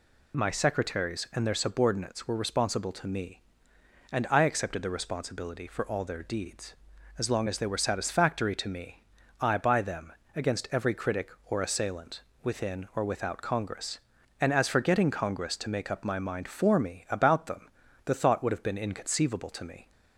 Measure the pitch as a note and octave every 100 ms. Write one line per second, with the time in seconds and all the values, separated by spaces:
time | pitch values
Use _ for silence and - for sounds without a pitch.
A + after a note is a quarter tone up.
0 | _ _ _ C#3 G2+ - D3 - A#2+ G2+
1 | F2 E2+ - B2 A2 G2+ G#2+ A2+ A#2+ G2
2 | F2+ - - A2+ G#2+ - A2+ A#2 F#2+ -
3 | G2+ F#2+ F2+ F#2 _ _ _ _ _ _
4 | _ C3+ A2+ C#3 D#3 - G#2 F#2+ F#2 F2
5 | - F2 - F#2+ F2 E2+ F2+ - - G#2
6 | F#2 E2+ E2+ A2+ F2 - - - - -
7 | - - A#2 A#2 A2 - G#2+ G2 - G2
8 | - - E3 - A2 F#2+ G#2 F2+ F2 -
9 | _ _ _ _ A#2+ G#2 A#2+ A#2+ G2+ E2+
10 | E2 - _ D#3+ C#3 A2+ - C3+ B2+ G#2
11 | - G2+ - - - G2+ F#2 - G#2 F2
12 | E2 - _ _ B2+ - G#2 F#2 G2 -
13 | G#2 F#2+ F2+ E2+ - A#2+ G#2 - - -
14 | _ _ _ _ C#3 C#3 C3+ C3 B2+ F#3
15 | E3+ - G#2 F#2 E2+ - A2+ G#2 - G2+
16 | G#2 F#2+ F#2+ F2+ F#2 - G3+ G3+ F#2+ F#2
17 | - G#2+ C3+ D#3 - - - _ _ _
18 | - C3 C#3 A2+ A#2+ G#2+ - G2+ G#2+ F#2
19 | - - D3+ G#2 E2 - E2+ F2 - _
20 | _